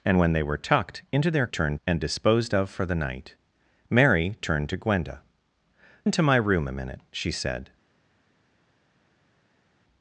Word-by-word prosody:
And 95 -3 +3
when 85 -2 +4
they 80 -1 +1
were 75 0 -3
tucked - - 0
into 145 +6 +2
their 145 -7 +1
turned 75 -2 -2
and 85 -3 +1
disposed 115 +6 +1
of 95 -1 +1
for 100 -2 -4
the 90 - -2
night 70 -6 -6 0.5
Mary 90 +6 +5
turned 75 -2 -2
to 95 - -3
Gwenda. 90 -11 -2 0.8
"Into 200 -4 +2
my 135 -4 +6
room 100 - +2
a 65 - -7
minute," 65 -1 -10
she - - -4
said. 65 +1 -5
90 Hz, 150 wpm, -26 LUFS, 75-110 Hz, 0.8 s, my